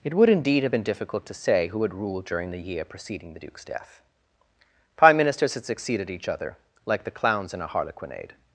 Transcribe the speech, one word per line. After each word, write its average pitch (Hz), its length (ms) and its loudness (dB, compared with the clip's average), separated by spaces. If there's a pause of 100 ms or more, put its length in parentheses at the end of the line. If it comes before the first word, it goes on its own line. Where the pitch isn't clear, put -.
It 147 100 -4
would 220 160 8
indeed 143 340 4
have 127 100 0
been 117 120 0
difficult 101 440 -4
to 98 80 -12
say 90 340 2
who 107 140 -2
had 98 120 0
ruled 95 300 -6
during 87 260 -4
the 90 100 -8
year 85 240 -6
preceding 82 500 -12
the 82 60 -16
Duke's - 260 -16
death. - 380 -12 (920)
Prime 160 200 10
ministers 147 380 2
had 117 100 -8
succeeded 104 460 -4
each 92 180 -8
other 80 280 -6 (300)
like 107 180 -2
the 110 60 -6
clowns 104 420 0
in 92 80 -8
a 82 60 -6
harlequinade. 73 680 -6 (220)